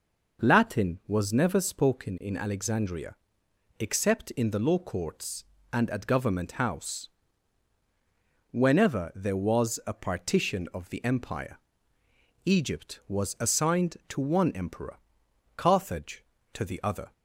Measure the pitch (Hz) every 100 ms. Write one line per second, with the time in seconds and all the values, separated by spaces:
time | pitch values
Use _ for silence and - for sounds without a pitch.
0 | _ _ _ _ 113 190 226 - 92 85
1 | - 107 101 117 175 190 180 - 139 123
2 | - 92 101 98 104 101 113 110 101 85
3 | 57 - _ _ _ _ _ _ - -
4 | 196 220 - - 113 101 123 180 180 95
5 | 80 - - - - _ _ 120 117 101
6 | - 127 123 92 87 - 120 73 - -
7 | - _ _ _ _ _ _ _ _ _
8 | _ _ _ _ _ 117 131 151 220 110
9 | 82 95 101 98 101 117 117 - - -
10 | - 90 - 190 - 98 87 92 90 98
11 | 120 127 - 80 - - _ _ _ _
12 | _ _ _ _ - 190 127 82 - -
13 | - 98 98 - 117 - 156 175 175 -
14 | _ - 139 175 170 92 87 - 67 -
15 | _ _ _ _ _ - 170 190 - 82
16 | - - _ _ _ - 92 92 104 95
17 | - _